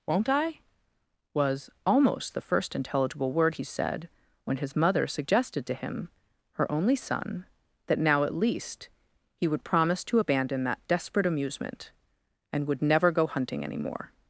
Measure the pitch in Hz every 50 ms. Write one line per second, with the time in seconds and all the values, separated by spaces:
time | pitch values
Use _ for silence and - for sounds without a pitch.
0 | _ - 156 190 220 269 269 285 311 330 320 - _ _ _ _ _ _ _ _
1 | _ _ _ _ _ _ _ 151 139 139 135 139 - - _ _ _ 180 214 277
2 | 294 202 - - - - - - - - 180 185 190 - - - 131 - - 139
3 | 135 131 - 147 135 131 131 165 160 165 160 - 127 - - - - 73 - -
4 | 165 - _ _ _ _ _ _ _ - 139 135 143 139 - 151 160 180 196 151
5 | 131 120 - - 139 - 190 233 262 - - 143 123 - - - - - 113 -
6 | 170 - _ _ _ _ _ _ _ _ _ - 147 - 147 151 175 226 277 254
7 | - - - - - - - 180 185 _ _ _ _ _ _ _ _ - 151 151
8 | 156 156 147 143 143 143 - 160 208 233 165 107 - - - _ - - _ _
9 | _ _ _ _ _ _ _ _ 170 160 151 - _ - - 165 160 165 180 180
10 | - - - 226 208 - 139 135 131 127 139 131 131 127 117 - _ - 175 180
11 | - - - 208 180 180 165 147 139 104 - - - - - _ - - _ _
12 | _ _ _ _ _ _ _ _ _ _ - 147 147 143 143 131 151 147 156 156
13 | 170 175 160 160 160 156 - 135 127 - - 73 - - - - 73 - - -
14 | - - _ _ _